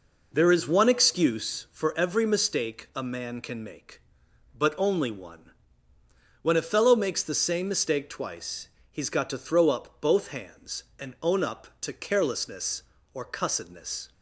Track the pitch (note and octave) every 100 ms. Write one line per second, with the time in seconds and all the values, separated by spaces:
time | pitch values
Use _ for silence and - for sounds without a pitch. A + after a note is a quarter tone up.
0 | _ _ _ C3+ F3 F3 B2 F3+ A3+ B3
1 | - F3+ D3+ A2 - - - - D#3 -
2 | F3+ G#3 A3 G#3 - C#3 A2+ A2 - C#3
3 | B2+ B2 B2 A#2+ - A#2 G#2+ D#2+ - -
4 | _ _ _ _ _ A#2 D3+ E3+ G3 F#3
5 | B2+ G2 F2+ E2 - _ _ _ _ _
6 | _ _ _ _ D#3 E3 D#3+ G#3 A#3+ A#3+
7 | G3 E3 - D3 - F3 F#3+ G3 - D3
8 | C#3 - G#2+ F2 - - - _ _ -
9 | C#3 D3+ C3 C3 - E3+ D#3+ A#2+ - _
10 | D3 G3 - C3+ F#2 - - - - -
11 | C3+ A#2+ E3 G3 C3+ A2+ - _ - -
12 | - G3+ D3+ A2 - F#2+ - - _ _
13 | _ C3 A#2+ - F3+ - F2 E2+ - -
14 | - _